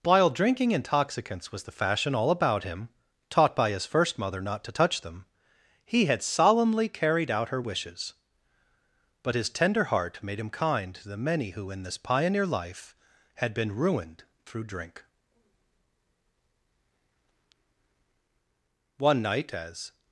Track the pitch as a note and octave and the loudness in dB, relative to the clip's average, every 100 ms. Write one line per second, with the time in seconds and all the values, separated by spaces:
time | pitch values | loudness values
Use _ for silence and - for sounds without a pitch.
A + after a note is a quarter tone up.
0 | E3+ F#3+ F3 B2+ G#3+ B3+ B3 F3+ - C#3+ | 6 6 6 4 2 2 2 0 2 0
1 | C#3+ - - F2+ - G2 - - G2 G#2 | 0 -4 -8 -10 -8 -12 -12 -4 0 0
2 | D3 B2+ B2 F3 C#3+ G#2 F#2 E2+ A#2 _ | 0 2 2 2 2 2 -2 -10 -12 _
3 | _ _ _ - D3+ - A2 G2 - D#3 | _ _ _ 4 4 4 2 0 0 0
4 | E3+ - G2 F#2+ G2 G#2+ - - E3+ - | 0 -2 -6 -4 -6 -6 -6 2 2 2
5 | - F2 - _ _ _ _ _ _ A#3+ | -8 -16 -18 _ _ _ _ _ _ 2
6 | F3 A#2 - - F3 A3+ A3+ A3 A3 - | 2 2 0 4 6 6 2 2 -2 0
7 | D#3 E3 D#3 G#2+ A#2 C3 A#2 F#2 - F2 | 0 2 0 -2 -2 -4 -4 -6 -8 -12
8 | - - _ _ _ _ _ _ _ _ | -14 -14 _ _ _ _ _ _ _ _
9 | _ _ B2+ A#2+ G#2+ - F3+ G#3+ F3+ G#2 | _ _ -2 -2 -2 0 2 2 0 0
10 | F2 - G2+ G#2 A2 - D#3+ B2+ F#2 F#2 | -2 -8 -8 -6 -8 -2 0 0 -4 -12
11 | G#2 G2+ C3+ E3 G#2+ G2 F#2+ F#2+ F#2 - | -12 -6 -2 -2 -4 -8 -10 -8 -10 -12
12 | - B2+ E3+ G3+ G3 G#2+ F2 F#2 - _ | 0 2 2 0 0 -2 -4 -12 -18 _
13 | _ _ _ - A#2+ A2 A2 G2+ F3 C#3+ | _ _ _ -6 -4 -2 -4 0 0 -2
14 | D#2+ D#2+ - _ - A2+ A2 F#2 E2 - | -6 -16 -20 _ -12 -10 -8 -10 -10 -16
15 | _ _ _ _ _ _ _ _ _ _ | _ _ _ _ _ _ _ _ _ _
16 | _ _ _ _ _ _ _ _ _ _ | _ _ _ _ _ _ _ _ _ _
17 | _ _ _ _ _ _ _ _ _ _ | _ _ _ _ _ _ _ _ _ _
18 | _ _ _ _ _ _ _ _ _ _ | _ _ _ _ _ _ _ _ _ _
19 | C#3+ C3+ G#2+ A2 - F#2 E2 - - _ | 4 4 2 -2 -2 -8 -10 -12 -16 _
20 | _ | _